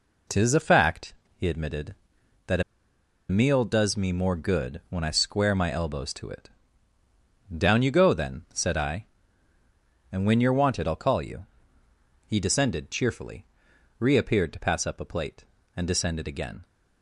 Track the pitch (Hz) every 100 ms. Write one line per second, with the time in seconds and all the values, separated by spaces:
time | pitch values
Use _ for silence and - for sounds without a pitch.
0 | _ _ _ 101 117 151 - 156 82 -
1 | - - _ _ 90 78 78 73 73 -
2 | _ _ _ _ - 90 - _ _ _
3 | _ _ - 95 135 139 107 110 107 101
4 | 95 90 92 87 87 87 64 78 _ 90
5 | 78 - - 104 104 95 85 76 98 73
6 | 64 - - - - _ _ _ _ _
7 | _ _ _ _ - 82 92 113 131 170
8 | 185 90 69 65 - - 90 80 73 87
9 | - _ _ _ _ _ _ _ _ _
10 | _ 95 101 113 127 131 139 113 82 80
11 | 139 110 62 58 - _ _ _ _ _
12 | _ _ _ 107 90 - 135 82 69 -
13 | 123 - 58 55 _ _ _ _ _ _
14 | 120 135 - 107 80 - - 82 82 -
15 | 80 87 76 - _ _ _ - 87 87
16 | 87 80 78 71 65 50 - _ _ _